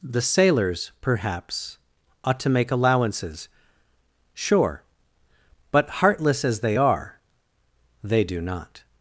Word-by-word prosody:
The 120 -5 -3
sailors, 120 - +2
perhaps, 110 -9 -4 0.5
ought 130 0 -1
to 140 - -1
make 125 -2 +1
allowances; 120 -10 0 0.8
sure - - +1 0.9
but 145 +1 +3
heartless 155 -8 +2
as 115 -5 -1
they 110 -3 0
are, - - +1 0.8
they 110 +1 +2
do 90 -3 -7
not. 90 -5 -9
120 Hz, 105 wpm, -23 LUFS, 100-130 Hz, 0.9 s, but